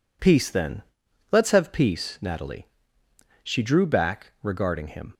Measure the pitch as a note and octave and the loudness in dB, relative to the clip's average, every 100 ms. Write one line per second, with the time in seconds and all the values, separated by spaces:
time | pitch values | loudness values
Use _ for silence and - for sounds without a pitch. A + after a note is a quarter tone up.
0 | _ _ F#3+ D3 - F#2+ D#2 B1+ - _ | _ _ 4 4 2 -4 -4 -8 -16 _
1 | _ _ _ G#3 A3+ G3+ E3 - B2 E2 | _ _ _ 2 4 2 2 0 0 0
2 | - - F#2+ E2 C#2 - - _ _ _ | -8 -8 -8 -6 -8 -12 -16 _ _ _
3 | _ _ _ _ - - A2+ D#3 F#3 A2+ | _ _ _ _ -6 -4 2 2 2 2
4 | E2 G#2+ - _ G#2 F#2 F#2 D#2+ D2+ D#2 | 0 -4 -16 _ -8 -2 -2 -2 -8 -12
5 | E2 | -16